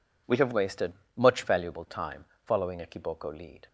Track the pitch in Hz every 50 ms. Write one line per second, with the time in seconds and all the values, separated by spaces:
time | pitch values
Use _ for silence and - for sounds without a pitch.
0 | _ _ _ _ _ - 123 123 143 120 120 107 98 95 - - 98 87 87 -
1 | _ _ _ - 120 127 123 - - - 101 90 87 87 78 85 85 _ - 101
2 | 82 76 69 71 78 _ _ _ _ - 113 98 92 87 90 87 82 - - 98
3 | - 85 80 - - 78 76 78 85 76 67 - - _